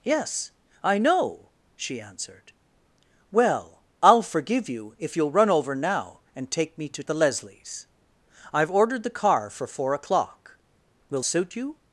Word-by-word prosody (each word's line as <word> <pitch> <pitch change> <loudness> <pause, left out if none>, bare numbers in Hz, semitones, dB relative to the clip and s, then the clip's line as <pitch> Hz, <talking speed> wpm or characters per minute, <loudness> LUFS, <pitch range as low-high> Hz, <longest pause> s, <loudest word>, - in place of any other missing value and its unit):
"Yes, 300 +5 -1 0.3
I 195 +1 +3
know!" 330 - +1 0.2
she - - -7
answered. - - -12 0.8
"Well, - - +1 0.2
I'll 230 -1 +9
forgive 210 - -2
you 110 -3 -9
if 155 - -7
you'll 155 -3 +1
run 210 +4 +6
over 145 -6 +2
now 135 - -3
and 130 0 -9
take 160 0 -2
me 150 -2 -8
to 145 +1 -10
the 155 - -2
Leslies. 115 -10 -2 0.7
I've 155 +4 +2
ordered 220 +5 +3
the 245 - -4
car 195 - +2
for - - -8
four 140 0 -3
o'clock. 145 - -3 0.5
Will 135 -2 -4
suit 180 +5 0
you?" 275 +6 -8
160 Hz, 150 wpm, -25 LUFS, 140-220 Hz, 0.8 s, I'll